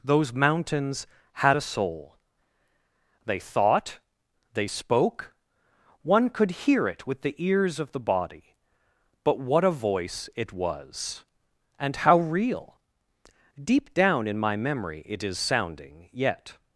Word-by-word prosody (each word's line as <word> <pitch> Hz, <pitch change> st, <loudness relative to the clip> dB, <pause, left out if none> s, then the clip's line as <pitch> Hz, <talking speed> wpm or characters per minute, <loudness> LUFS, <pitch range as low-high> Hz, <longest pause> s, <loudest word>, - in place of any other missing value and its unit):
Those 145 Hz, -1 st, +3 dB
mountains 140 Hz, 0 st, +1 dB, 0.3 s
had 140 Hz, +1 st, +5 dB
a 150 Hz, -, 0 dB
soul; 85 Hz, -, -5 dB, 1.1 s
they -, -, -2 dB
thought; -, -, +1 dB, 0.5 s
they -, -, -1 dB
spoke, -, -, -1 dB, 0.7 s
one 215 Hz, +10 st, +5 dB
could 215 Hz, -4 st, +1 dB
hear 270 Hz, +7 st, +2 dB
it -, -, -7 dB
with 135 Hz, -, -5 dB
the 145 Hz, -, -3 dB
ears 185 Hz, -2 st, +1 dB
of 150 Hz, -5 st, -5 dB
the 140 Hz, -, -6 dB
body, 90 Hz, -8 st, -3 dB, 0.7 s
but -, -, +2 dB
what 145 Hz, +7 st, +2 dB
a 190 Hz, -, +6 dB
voice 105 Hz, -, -3 dB
it -, -, -6 dB
was! -, -, -6 dB, 0.5 s
and 140 Hz, 0 st, -3 dB
how 175 Hz, -, +8 dB
real. 175 Hz, +9 st, -2 dB, 0.8 s
Deep 275 Hz, -, +1 dB
down 180 Hz, -, +4 dB
in 105 Hz, 0 st, -3 dB
my 110 Hz, -1 st, 0 dB
memory 105 Hz, -, -4 dB
it 105 Hz, 0 st, -8 dB
is 95 Hz, -3 st, -4 dB
sounding 85 Hz, -, -2 dB
yet. 130 Hz, +1 st, -3 dB
140 Hz, 130 wpm, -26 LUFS, 105-170 Hz, 1.1 s, how